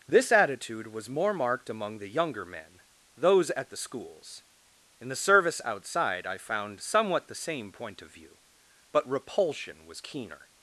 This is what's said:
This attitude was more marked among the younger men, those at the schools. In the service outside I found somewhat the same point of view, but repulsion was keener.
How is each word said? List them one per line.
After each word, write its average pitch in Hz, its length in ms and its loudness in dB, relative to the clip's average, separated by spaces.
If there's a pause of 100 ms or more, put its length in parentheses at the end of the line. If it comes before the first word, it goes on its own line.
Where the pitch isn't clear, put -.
This 233 240 6
attitude 127 560 4
was 110 220 -10
more 170 240 0
marked 127 360 0
among 110 300 -8
the 101 100 -10
younger 120 360 -2
men, 85 360 -16 (340)
those 170 360 4
at 131 180 -4
the 101 80 -12
schools. - 640 -12 (560)
In 120 100 -12
the 131 60 -6
service 185 480 4
outside 101 640 -2
I 95 100 -6
found 104 440 -6
somewhat 202 460 0
the 113 80 -12
same 123 360 -6
point 107 300 -12
of 80 120 -18
view, 80 260 -20 (520)
but - 160 2
repulsion 127 760 -2
was 82 160 -16
keener. 90 500 -12 (140)